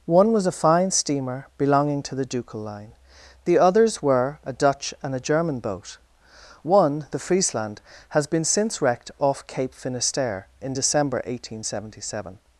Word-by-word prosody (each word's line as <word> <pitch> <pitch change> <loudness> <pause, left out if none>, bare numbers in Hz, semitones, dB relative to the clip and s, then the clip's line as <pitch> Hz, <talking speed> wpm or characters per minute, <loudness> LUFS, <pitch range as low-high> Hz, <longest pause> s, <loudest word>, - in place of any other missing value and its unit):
One 185 +6 +6
was 210 -4 +2
a - - +2
fine 170 +3 +3
steamer 135 -6 -1
belonging 140 0 +2
to 135 - -8
the 135 0 -3
Ducal 120 -3 -7
Line; 105 +1 -12 0.5
the 175 - +5
others 220 +5 +5
were 135 +1 +1
a 135 - -8
Dutch 140 +1 0
and 145 -3 -6
a 130 - -3
German 150 +1 0
boat 95 -5 -9 0.6
(one, 155 -5 +3
the 150 - -5
Friesland, 115 - 0 0.3
has 150 -2 +2
been 160 +2 -1
since 215 +7 +1
wrecked 120 -1 -1
off 140 -1 0
Cape 130 -3 -6
Finisterre, 125 -4 -2
in 130 0 -7
December 135 +1 +1
eighteen 115 -2 -10
seventy 105 -1 -7
seven). 100 -4 -9
140 Hz, 160 wpm, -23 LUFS, 120-160 Hz, 0.6 s, One